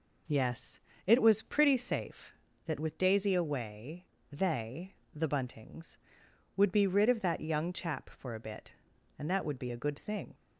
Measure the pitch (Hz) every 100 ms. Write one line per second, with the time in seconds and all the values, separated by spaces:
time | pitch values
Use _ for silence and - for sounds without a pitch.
0 | _ _ - 147 127 120 - - _ -
1 | - 240 220 214 - - 294 262 - 135
2 | 107 - - _ _ _ - 147 156 -
3 | 185 196 202 180 160 139 110 104 120 175
4 | _ _ _ 143 185 131 113 139 190 _
5 | _ 151 151 143 127 - 110 160 - -
6 | _ - - _ _ - 202 208 196 190
7 | 220 226 185 165 156 151 170 - 170 139
8 | - - 127 113 110 107 - - _ _
9 | _ - 147 190 160 131 123 120 147 147
10 | - 208 127 - _